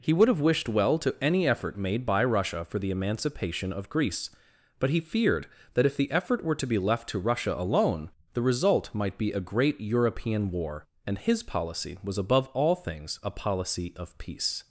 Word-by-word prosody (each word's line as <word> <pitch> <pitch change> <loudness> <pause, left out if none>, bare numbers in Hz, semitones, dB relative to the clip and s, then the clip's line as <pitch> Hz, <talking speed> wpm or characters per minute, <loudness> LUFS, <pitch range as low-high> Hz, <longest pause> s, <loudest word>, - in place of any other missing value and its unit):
He 155 - +2
would 210 +7 +8
have 220 - +3
wished 160 -2 +3
well 110 +5 +3
to 140 -5 -1
any 170 +4 +3
effort 120 -4 0
made 100 +6 -2
by 100 +3 +4
Russia 100 -8 0
for 95 +5 -4
the 100 -1 -3
emancipation 95 - -2
of 100 +1 -8
Greece, - - -1 0.5
but 130 - +2
he 165 +4 +3
feared 210 +7 +1 0.3
that 125 - +5
if 140 0 +3
the 140 -1 0
effort 180 - +1
were 160 -1 +1
to 140 - -3
be 115 -5 +1
left 115 +5 0
to 100 - -2
Russia 120 +5 0
alone 80 -2 +1 0.2
the 120 - -1
result 130 - +2
might 100 -2 -2
be 105 -1 -1
a 100 - -2
great 120 +11 +1
European 110 -2 0
war, 80 -4 -5 0.2
and 100 0 -3
his 230 0 +1
policy 85 - -5
was 100 0 -5
above 130 +7 +3
all 155 +7 +3
things 80 - -7
a - - -3
policy 95 -3 -3
of 90 0 -11
peace. - - -2
110 Hz, 200 wpm, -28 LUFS, 95-140 Hz, 0.5 s, would